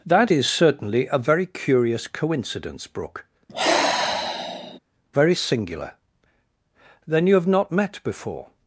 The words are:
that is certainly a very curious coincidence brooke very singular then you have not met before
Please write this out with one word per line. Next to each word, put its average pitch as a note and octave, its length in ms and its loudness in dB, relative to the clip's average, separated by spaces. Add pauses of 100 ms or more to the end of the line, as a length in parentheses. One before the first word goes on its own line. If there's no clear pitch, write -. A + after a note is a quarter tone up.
that G3 280 4
is C#3+ 180 4
certainly B2+ 640 2
a C#3+ 80 0
very D3+ 260 2
curious A#2+ 640 0
coincidence A#2+ 800 -6
brooke - 380 -12 (1900)
very D#3 200 4
singular F2 600 -4 (1120)
then D#3+ 200 2
you G3 100 6
have F3 120 2
not F#3+ 240 2
met G3 320 -2
before F#2+ 460 -8 (160)